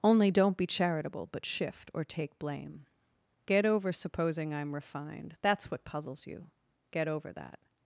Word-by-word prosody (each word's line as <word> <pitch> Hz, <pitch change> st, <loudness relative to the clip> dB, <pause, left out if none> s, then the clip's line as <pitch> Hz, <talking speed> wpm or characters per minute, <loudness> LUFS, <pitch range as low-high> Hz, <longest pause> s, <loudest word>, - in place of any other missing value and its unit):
Only 210 Hz, -2 st, +8 dB
don't 195 Hz, 0 st, +6 dB
be 180 Hz, -, +2 dB
charitable 170 Hz, -2 st, 0 dB
but -, -, -7 dB
shift -, -, -3 dB
or 165 Hz, -, -2 dB
take 155 Hz, -1 st, -6 dB
blame. 145 Hz, -1 st, -7 dB, 0.6 s
Get 200 Hz, +1 st, +6 dB
over 215 Hz, -3 st, +4 dB
supposing 165 Hz, -3 st, -1 dB
I'm 145 Hz, 0 st, -4 dB
refined. 145 Hz, +2 st, -9 dB
That's 205 Hz, -1 st, +3 dB
what -, -, -6 dB
puzzles 150 Hz, -2 st, -7 dB
you. 175 Hz, -, -13 dB, 0.4 s
Get 160 Hz, -2 st, 0 dB
over 155 Hz, 0 st, -4 dB
that." 65 Hz, -5 st, -14 dB
160 Hz, 160 wpm, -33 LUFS, 150-190 Hz, 0.6 s, Only